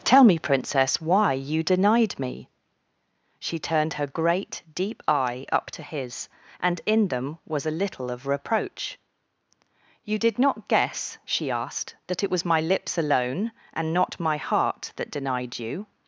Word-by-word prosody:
Tell 270 +2 +9
me, 190 -9 +8
Princess, 135 -2 +2
why 180 +2 +4
you 145 +4 -1
denied 205 +4 +4
me." 130 -2 -6 0.9
She 165 - -3
turned 160 +1 +1
her 145 -4 -2
great, 170 +6 -1
deep 195 +5 -3
eye 125 0 +1
up - - 0
to 160 - -10
his 135 -5 -6 0.3
and 180 -1 +1
in 215 -2 +4
them 135 +5 -3
was 150 -2 -3
a 155 - 0
little 160 -7 -3
of 125 +2 -7
reproach. 140 +11 -2 1.0
"You 215 -1 -1
did 230 +1 +1
not 275 +2 +2
guess," - - +1
she - - 0
asked, - - -4
"that 180 +2 -3
it 200 - 0
was 180 -2 +1
my 165 -2 +3
lips 175 +3 0
alone 150 - +1 0.2
and 160 0 -2
not 180 +1 +1
my 160 -3 +1
heart - - -1
that - - -6
denied 125 -4 -3
you? 120 - -5
160 Hz, 160 wpm, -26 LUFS, 135-190 Hz, 1.0 s, Tell